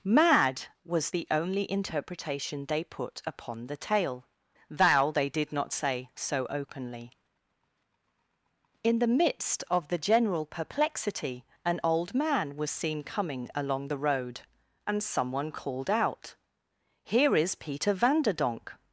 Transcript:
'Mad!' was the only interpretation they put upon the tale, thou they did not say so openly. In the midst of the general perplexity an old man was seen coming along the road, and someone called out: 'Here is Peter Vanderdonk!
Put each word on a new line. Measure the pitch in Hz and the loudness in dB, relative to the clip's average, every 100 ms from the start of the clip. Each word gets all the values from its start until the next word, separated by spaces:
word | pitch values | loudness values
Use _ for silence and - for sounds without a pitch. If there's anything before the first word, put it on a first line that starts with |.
'Mad!' | 190 240 339 240 135 135 - _ | 4 6 6 6 2 -2 -14 _
was | - 170 147 | -2 -2 0
the | 175 - | -4 0
only | 156 175 196 202 | 0 0 -2 -2
interpretation | 196 190 160 - 175 - 143 - 143 139 | -2 -2 -4 -4 -8 -6 -4 -4 -6 -4
they | 156 | -4
put | 165 - 123 - - | -4 -8 -8 -6 -10
upon | - - 113 123 | -8 -10 -8 -8
the | 147 | -10
tale, | - 214 160 127 _ _ _ _ _ | 0 0 2 -4 _ _ _ _ _
thou | 147 180 143 143 | 2 4 6 4
they | 151 143 | 2 0
did | 156 151 | 0 -2
not | 147 - | -2 -4
say | - 143 127 127 | -2 -2 -2 -8
so | - - 143 127 | -10 -4 -2 -2
openly. | 143 139 139 123 120 120 _ _ _ _ _ _ _ _ _ _ _ _ _ _ _ _ _ | -4 -6 -8 -8 -8 -12 _ _ _ _ _ _ _ _ _ _ _ _ _ _ _ _ _
In | 226 233 | 0 2
the | 233 | 4
midst | 254 339 - - - - | 4 4 2 -6 -6 0
of | 180 156 | -2 0
the | 175 | -2
general | 190 226 226 170 151 | 4 4 4 0 -4
perplexity | - 160 - 302 - - - 135 123 _ _ | -6 -6 0 0 0 -4 -4 -6 -6 _ _
an | 175 175 | -2 0
old | 165 165 170 | 2 2 2
man | 254 311 254 143 143 | 0 2 0 -2 -4
was | 151 | -4
seen | - 160 151 | -2 -4 -4
coming | 147 - 180 131 123 - | -4 -4 -2 -4 -4 -4
along | 143 135 139 | 0 -2 -2
the | 143 | 0
road, | 147 139 123 123 - _ _ _ - | 2 0 -2 -10 -18 _ _ _ -2
and | 208 | -2
someone | - - 127 131 151 | 0 0 0 -2 -4
called | - 143 127 135 | -4 -6 -4 -2
out: | 220 170 - - - _ _ _ _ _ _ | 0 0 -2 -16 -20 _ _ _ _ _ _
'Here | - 233 285 185 | 0 2 6 4
is | 175 | 2
Peter | - - 139 - | -2 -6 -2 0
Vanderdonk! | 185 247 311 269 165 135 113 - - _ | 2 4 4 2 2 0 0 -10 -18 _